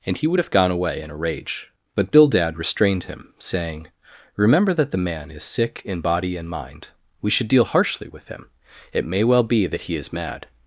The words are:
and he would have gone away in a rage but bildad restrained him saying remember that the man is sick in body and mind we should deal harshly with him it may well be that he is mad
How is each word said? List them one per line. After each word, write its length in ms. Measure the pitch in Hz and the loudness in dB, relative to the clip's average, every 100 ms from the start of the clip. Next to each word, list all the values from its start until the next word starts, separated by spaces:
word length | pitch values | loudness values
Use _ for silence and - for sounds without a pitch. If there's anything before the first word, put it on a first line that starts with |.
and 120 | - 92 | -4 -2
he 100 | 156 | 0
would 120 | 180 | 0
have 120 | - | 2
gone 220 | 98 92 | 2 2
away 300 | 87 87 71 | 0 -2 -4
in 80 | 78 | -8
a 60 | 76 | -4
rage 540 | 82 76 - - - _ _ - | -4 -4 -8 -12 -12 _ _ -4
but 160 | 98 | 6
bildad 460 | 151 147 104 82 80 | 8 8 4 0 -2
restrained 480 | - - 101 95 - | -4 2 2 2 -6
him 280 | - - _ | -14 -16 _
saying 500 | - 90 82 78 80 _ _ - _ - | -4 -2 -4 -8 -14 _ _ -20 _ 2
remember 380 | 104 156 202 | 4 6 4
that 180 | 160 139 | 0 0
the 60 | - | 0
man 340 | 90 80 73 | -2 -4 -10
is 120 | 76 | -8
sick 380 | - - 117 - - | -4 -2 -2 -4 -8
in 160 | 90 | -4
body 340 | 85 85 92 87 | -2 0 -2 -6
and 140 | 82 | -6
mind 400 | 82 64 78 - _ _ _ | -8 -10 -16 -20 _ _ _
we 80 | 104 | -2
should 180 | - 113 | -2 2
deal 180 | 131 113 | 4 4
harshly 420 | 170 196 - 78 | 2 0 -4 -10
with 220 | - - | -16 -14
him 180 | - - _ _ - - | -16 -16 _ _ -20 -6
it 120 | 87 | -4
may 200 | 73 95 | -2 0
well 200 | 117 123 | 4 2
be 220 | 113 117 87 | 4 2 2
that 160 | 82 | -4
he 140 | - 80 | -4 -6
is 160 | 71 | -4
mad 360 | 82 80 71 - _ | -6 -6 -8 -14 _